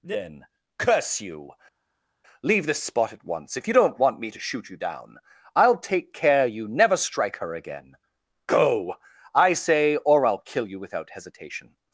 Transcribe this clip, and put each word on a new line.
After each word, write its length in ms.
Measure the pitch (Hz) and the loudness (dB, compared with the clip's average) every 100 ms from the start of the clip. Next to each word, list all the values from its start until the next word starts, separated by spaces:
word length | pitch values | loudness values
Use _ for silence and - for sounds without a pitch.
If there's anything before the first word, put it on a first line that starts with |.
"Then, 440 | 170 104 87 73 67 _ _ - | -6 -8 -8 -16 -20 _ _ -4
curse 420 | - 196 - - | 2 2 0 -8
you, 300 | 101 78 71 - _ _ _ _ _ _ _ _ | -8 -12 -16 -20 _ _ _ _ _ _ _ _
leave 220 | 147 208 | 0 0
this 180 | 147 147 | 0 -4
spot 300 | - - 110 | -2 -2 -2
at 120 | 110 | -4
once, 340 | 82 82 73 127 | -8 -8 -6 -8
if 100 | 208 | 2
you 60 | |
don't 240 | 240 185 110 | 4 2 2
want 200 | 131 113 | 0 2
me 120 | 110 | -12
to 80 | - | -10
shoot 320 | - 120 - | -10 -10 -10
you 80 | 85 | -10
down. 400 | 90 69 57 57 _ - - - | -8 -8 -16 -20 _ -20 -2 4
I'll 200 | 226 240 | 4 4
take 360 | - 185 - | -2 -4 -4
care 340 | - 156 139 127 | 0 2 4 2
you 220 | 110 107 | -2 -6
never 280 | 127 220 180 | 2 2 2
strike 420 | - - 104 - | -2 -2 -4 -4
her 180 | 87 82 | -8 -8
again! 400 | 80 71 65 67 _ _ _ _ - | -10 -14 -14 _ _ _ _ _ 0
Go! 480 | - 151 113 87 - _ _ - | 2 4 0 -4 -12 _ _ -2
I 200 | 135 185 | 2 4
say, 420 | 165 - 151 151 147 | 2 2 2 2 0
or 280 | 147 147 | 4 4
I'll 180 | 123 98 | 4 0
kill 260 | - 135 107 | -4 -6 -6
you 100 | 95 | -8
without 320 | 92 87 80 | -8 -8 -8
hesitation!" 640 | 95 87 - 76 - 62 60 _ | -14 -16 -18 -14 -14 -14 _ _